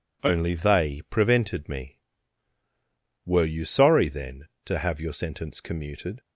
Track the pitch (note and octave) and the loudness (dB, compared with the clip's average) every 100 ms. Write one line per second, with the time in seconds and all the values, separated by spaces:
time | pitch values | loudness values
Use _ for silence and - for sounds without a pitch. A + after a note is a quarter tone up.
0 | _ _ - E2+ E2+ E2+ G#2 G2 D#2 C#2+ | _ _ 0 2 0 2 4 4 2 -4
1 | - - G#2+ A#2+ A2 E2+ - C#2 C2+ _ | -6 0 4 4 2 -6 -6 -8 -8 _
2 | _ _ _ _ _ _ _ _ _ _ | _ _ _ _ _ _ _ _ _ _
3 | _ _ - F2 E2 D#2+ D#2 - C#3+ D#3 | _ _ 0 2 2 -2 -2 4 6 6
4 | D#2+ C#2+ C2 C2+ C#2 _ - E2+ F2 D#2+ | 2 -2 -10 -12 -20 _ -6 -2 -2 -4
5 | E2 - E2 D2+ D#2 - - E2 D2 C#2+ | -6 -4 -6 -6 -10 -10 -8 -8 -6 -8
6 | F2+ A#2 _ | -10 -10 _